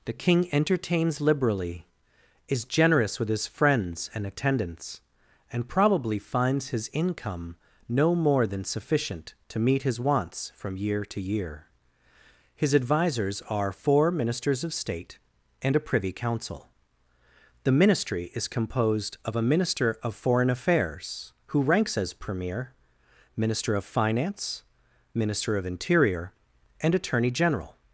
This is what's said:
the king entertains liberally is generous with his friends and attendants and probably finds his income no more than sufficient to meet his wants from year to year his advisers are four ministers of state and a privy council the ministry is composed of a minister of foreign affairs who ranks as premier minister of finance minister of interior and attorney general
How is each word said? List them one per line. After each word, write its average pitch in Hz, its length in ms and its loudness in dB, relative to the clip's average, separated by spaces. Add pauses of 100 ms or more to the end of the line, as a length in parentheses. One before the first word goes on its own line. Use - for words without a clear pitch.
the 120 80 -4
king 175 380 2
entertains 165 680 0
liberally 107 640 0 (640)
is 120 180 -2
generous 156 540 4
with 110 100 0
his 107 160 -2
friends 113 720 0
and 104 100 -4
attendants 101 760 -4 (520)
and 123 140 -4
probably 170 500 2
finds 131 520 0
his 110 220 -4
income 95 640 -4 (320)
no 147 280 2
more 143 320 4
than 98 160 -4
sufficient - 720 -4 (140)
to - 100 -4
meet 131 240 2
his 120 160 0
wants 123 560 -2
from 95 220 -8
year 104 280 -2
to - 160 -8
year 90 460 -4 (880)
his 143 180 0
advisers 127 760 0
are 101 240 -2
four 147 400 2
ministers 131 540 -2
of 160 100 -6
state - 440 -8 (440)
and 135 140 0
a 147 60 4
privy 95 300 -2
council - 580 -6 (960)
the 135 80 2
ministry 135 640 2
is - 140 -6
composed 110 760 0
of 110 100 -6
a 113 60 0
minister 135 600 0
of 113 140 -6
foreign 123 340 2
affairs 123 840 -2 (140)
who 143 140 0
ranks 175 360 2
as 92 160 -2
premier 92 600 -6 (640)
minister 110 400 0
of 98 80 -2
finance 120 800 -2 (500)
minister 107 440 0
of 92 80 -2
interior 92 680 2 (480)
and 160 160 2
attorney 123 360 0
general 127 480 -2 (140)